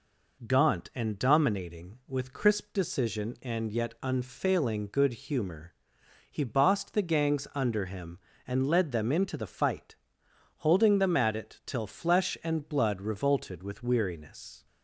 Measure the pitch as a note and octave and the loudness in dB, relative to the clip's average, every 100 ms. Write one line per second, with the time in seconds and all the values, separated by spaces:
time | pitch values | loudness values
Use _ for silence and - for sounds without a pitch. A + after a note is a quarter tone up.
0 | _ _ _ _ A2+ B2+ D3+ F2+ - - | _ _ _ _ 0 2 4 0 -6 -4
1 | A2 G2+ B2+ D#3 C#3 G2+ F2 E2 F2+ A2+ | -4 0 4 4 4 0 -4 -10 -14 -16
2 | - C3 B2+ - G#2+ - - G3+ F3 - | -6 -6 -6 2 2 2 -4 -4 -2 0
3 | A#2+ G#2+ G#2+ - B2+ A2+ A2+ A2 A#2 - | 0 0 -4 -6 -6 -4 -2 -2 -4 -4
4 | C3 B2+ B2+ - F#3+ F#3 B2+ G#2+ G#2 C#3 | -2 -2 -4 -4 0 2 2 -2 -2 2
5 | C#3 A#2 - C#3 F#2+ D#2+ D#2+ _ _ _ | 2 0 -4 -2 -2 -6 -12 _ _ _
6 | _ - _ - C3+ C#3 D3 G3+ - A3 | _ -20 _ -6 0 2 4 2 -2 -4
7 | F3 D#3 D3 C#3+ - C#3+ B2+ A2 F#2 F#2+ | 0 2 2 0 -2 -2 0 0 -2 -6
8 | E2+ F2 _ _ - B2+ C3+ F3 E3 A#2+ | -8 -12 _ _ -4 -2 2 0 0 -2
9 | A2 D#3+ G3 C3 G#2+ - C#3+ F2 _ - | 0 0 -2 -4 -8 -2 -2 -2 _ -20
10 | _ _ _ _ _ _ D#3 F#3 G#3+ G3+ | _ _ _ _ _ _ 2 4 4 4
11 | F#3+ D#3+ A2+ G#2+ G2+ - - B2 G#2+ - | 2 2 2 0 -8 -16 -6 -6 -6 -4
12 | E3 F3+ F#3 - E3 D#3+ C#3 D3 A2+ F#2+ | 2 2 2 -6 -4 -4 -2 0 2 0
13 | G2+ G#2 C#3 C#3 - E2+ F#2+ G2+ A#2+ B2 | -4 0 0 0 -2 -8 -8 -6 0 0
14 | G2 E2 - - - - _ _ | 0 -4 -12 -16 -18 -20 _ _